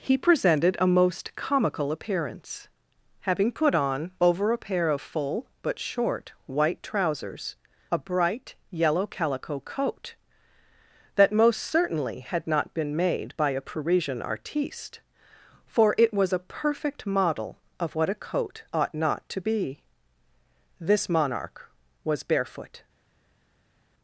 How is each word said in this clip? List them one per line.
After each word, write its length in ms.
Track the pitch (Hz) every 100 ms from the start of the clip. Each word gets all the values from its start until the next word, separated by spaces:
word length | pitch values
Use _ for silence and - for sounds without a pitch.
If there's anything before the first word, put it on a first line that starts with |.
He 140 | - 269
presented 580 | - 320 180 151 175 190
a 80 | 185
most 480 | 180 180 - -
comical 560 | - - 277 175 - 143
appearance, 760 | 160 - 185 135 - - - - _ _ _ _ _
having 300 | - 180 214
put 240 | - 302
on, 340 | 160 139 135 175 _
over 320 | 175 175 208
a 60 | 233
pair 320 | - 185 165
of 100 | 143
full 500 | - 160 143 185 - _
but 160 | 156 -
short 540 | - - 226 120 - -
white 360 | - 143 151 -
trousers, 760 | - 208 175 151 101 - - - _ _ _
a 60 | 165
bright 580 | - 180 170 240 - - _
yellow 340 | 165 160 160
calico 540 | 208 - 160 131 - 143
coat, 560 | - - 269 - - - _ _ _ _ _ _ _ _ _
that 180 | - 202
most 280 | 214 233 226
certainly 600 | - 320 359 156 127 107
had 260 | - 175 160
not 260 | 151 -
been 220 | - 147
made 400 | 151 180 127 -
by 140 | - 147
a 120 | 135
Parisian 600 | - 165 143 180 - 123
artiste, 800 | - 113 - 302 277 - - - _ _ _ - - - _
for 280 | - 214 -
it 160 | 226
was 180 | 202 185
a 80 | 185
perfect 680 | - - 302 294 294 -
model 540 | 202 196 180 151 104 - _ _
of 200 | 165 160
what 120 | 160
a 140 | 214
coat 400 | - 151 120 - -
ought 200 | 160 -
not 340 | 151 156 113 _
to 100 | 190
be. 400 | 214 220 151 143 _ _ _ _ _ _ _ _ _ _
This 300 | 165 208 -
monarch 600 | 165 143 110 76 - - _ _ _
was 180 | 160 151
barefoot. 640 | - 151 127 - 110 - _ _ _ _ _ _ _ _ _ _ _ _